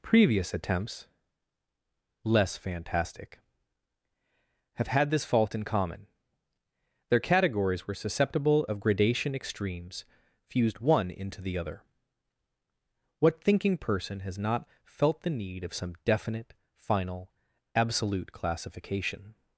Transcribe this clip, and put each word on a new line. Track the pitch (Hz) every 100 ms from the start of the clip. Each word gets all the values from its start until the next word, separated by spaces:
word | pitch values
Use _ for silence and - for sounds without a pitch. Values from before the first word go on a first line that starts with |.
Previous | - 226 185 104 90
attempts, | 92 - 90 110 - - _ _ _ _ _ _ _ _ _ _ _
less | 110 110 95 -
fantastic, | 95 87 82 87 85 - - - _ _ _ _ _ _ _ _ _ _ _ _ _
have | - 123
had | 131 147
this | 151
fault | - 120 110
in | 110
common: | 104 107 90 - - _ _ _ _ _ _ _ _ _ _
their | 120
categories | - 180 180 104 95 92
were | -
susceptible | 98 104 - 139 156 143 151
of | - 101
gradation | 110 101 104 123 143
extremes | 135 - - 98 87 87 - - _ _ _
fused | _ 127 117 -
one | 120 147 90
into | - 98 -
the | 92 90
other. | 85 82 _ _ _ _ _ _ _ _ _ _ _ _ _ _
What | 156 156
thinking | - 202 202 180
person | - 98 - 98
has | 95 95
not | 104 120 - _
felt | _ - 147 160
the | 175 135
need | 95 90
of | 90
some | - 90 85
definite, | - 107 - 113 113 - _
final, | _ - 101 92 90 95 _ _ _ _
absolute | 117 117 - 104 95 -
classification? | - 87 85 98 90 - 98 - - 101 - _